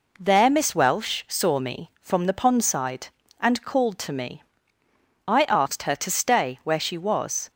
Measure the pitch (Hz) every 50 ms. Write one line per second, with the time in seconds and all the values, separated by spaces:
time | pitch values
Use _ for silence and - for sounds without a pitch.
0 | _ _ _ _ 180 196 196 196 226 262 285 311 285 - - 170 135 127 151 214
1 | 220 - - - - _ - - - 180 143 135 131 127 - - 165 _ _ _
2 | _ - 196 180 175 185 190 - - 254 254 240 - - - 143 131 127 127 -
3 | - - _ _ _ _ - _ - 233 247 233 - - - 269 254 226 185 -
4 | - - 147 131 123 123 - 147 _ _ _ _ _ _ _ _ _ _ _ _
5 | _ _ _ _ _ - 214 269 311 - - 160 139 - - - - 156 143 -
6 | - 185 180 - - - 247 220 156 127 131 - _ 156 156 156 - - 180 165
7 | 170 208 208 131 - 110 - - - - _